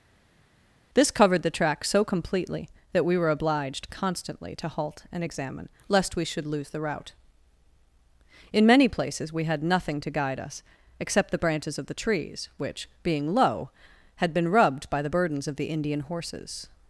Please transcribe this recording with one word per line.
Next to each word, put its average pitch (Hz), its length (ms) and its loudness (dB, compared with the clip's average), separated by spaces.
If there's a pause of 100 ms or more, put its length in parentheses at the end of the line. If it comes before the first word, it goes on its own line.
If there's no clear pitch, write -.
(920)
This 285 160 6
covered 185 320 6
the 165 80 0
track 156 340 0
so 202 200 4
completely - 640 -4 (240)
that 170 140 4
we 180 100 4
were 170 140 4
obliged 147 600 -2
constantly - 680 -6
to - 120 -8
halt 151 420 -6
and 175 140 -6
examine, 143 460 -8 (200)
lest 196 280 4
we 170 80 0
should 160 220 -6
lose 147 240 -4
the 156 100 -6
route. 151 320 -6 (1400)
In 214 140 6
many 254 220 8
places 147 440 -4
we 160 120 -2
had 156 180 -2
nothing 165 380 0
to 151 100 -6
guide 139 300 -4
us, - 220 -12 (360)
except - 320 0
the 175 80 -2
branches 156 400 -2
of 139 80 -10
the 147 80 -10
trees, - 540 -4 (100)
which, - 300 -8 (160)
being 156 300 0
low, 139 360 2 (460)
had 170 180 -2
been 170 140 0
rubbed 165 420 2
by 147 120 0
the 147 80 -4
burdens 156 400 -2
of 143 80 -6
the 147 100 -4
Indian 147 360 -2
horses... - 680 -10 (220)